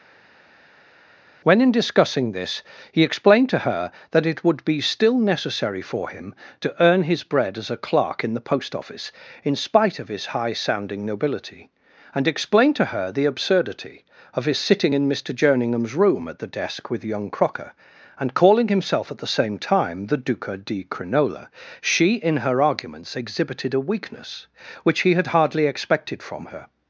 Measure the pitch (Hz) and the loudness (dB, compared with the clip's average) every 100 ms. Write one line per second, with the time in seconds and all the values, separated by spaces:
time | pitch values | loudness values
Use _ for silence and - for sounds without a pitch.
0 | _ _ _ _ _ _ _ _ _ _ | _ _ _ _ _ _ _ _ _ _
1 | _ _ _ _ 160 202 262 233 - - | _ _ _ _ 4 6 6 4 2 2
2 | 160 143 120 92 90 - - - - - | 2 2 -2 -2 -6 -8 -12 -20 -4 2
3 | 160 - 202 214 254 139 135 90 90 - | 2 4 6 6 6 2 0 -2 -4 -10
4 | - 160 156 160 170 151 - 151 - - | -2 0 0 0 0 2 -2 -2 -2 2
5 | 220 247 208 156 147 - 110 95 92 113 | 2 4 2 0 -2 -4 -4 -4 -6 -6
6 | 87 - 92 - - - 135 - 170 185 | -6 -10 -14 -16 -20 -8 -8 4 4 4
7 | 156 160 - 143 104 107 104 120 - 156 | 2 -2 0 0 0 -6 -8 -8 -2 0
8 | 92 - 117 113 - 139 - 90 - - | 0 -4 -4 -6 -2 -2 -2 -10 -10 -14
9 | - - - - 147 139 - 214 214 - | -14 -16 -20 -6 -4 -4 2 2 2 -2
10 | 107 101 - 127 117 110 - 107 101 101 | -8 -8 -6 -4 -4 -4 -2 -2 -4 -6
11 | 104 104 147 110 - 90 85 _ _ _ | -6 -2 -2 -4 -8 -20 -20 _ _ _
12 | - 139 139 143 - 208 277 294 190 107 | -8 -2 -2 -2 2 4 4 2 -2 -2
13 | 92 113 143 135 - 185 110 - 67 - | -4 0 -2 -2 0 2 0 -8 -14 -18
14 | _ - - - 131 131 - 196 160 139 | _ -20 -10 -4 -2 -2 2 2 2 2
15 | 139 139 - 123 147 131 120 120 117 139 | 0 -2 -6 2 2 4 2 -2 -2 2
16 | 202 113 82 80 107 107 90 - - 113 | 2 2 -6 -10 -10 -6 -8 -8 -6 -6
17 | 107 104 101 - - - - _ _ - | -4 -6 -6 -2 -2 -2 -14 _ _ -20
18 | - - 135 - 180 220 220 202 - 131 | -20 -6 -4 4 6 6 4 0 0 -4
19 | 98 - - - 113 101 - 196 104 87 | -4 -10 -4 0 0 -2 0 0 0 -4
20 | 104 143 127 110 - 98 101 101 - - | -4 -2 -2 -4 -4 -8 -6 -6 -6 -10
21 | 90 131 131 69 - - - - - - | -2 0 0 -4 -16 -20 -20 -8 -4 2
22 | 170 226 165 147 123 127 151 113 87 78 | 2 2 0 0 0 2 2 0 -8 -14
23 | 85 131 113 - 160 131 131 135 139 220 | -10 -10 -6 -4 -4 -2 -2 -2 -2 -4
24 | - - - - - _ - - - 151 | -6 -16 -16 -18 -20 _ -20 -2 0 2
25 | 185 175 180 165 151 156 147 - - 156 | 2 2 2 2 2 2 0 -2 -2 -2
26 | - - - 78 78 78 - _ | -2 -12 -10 -12 -12 -14 -16 _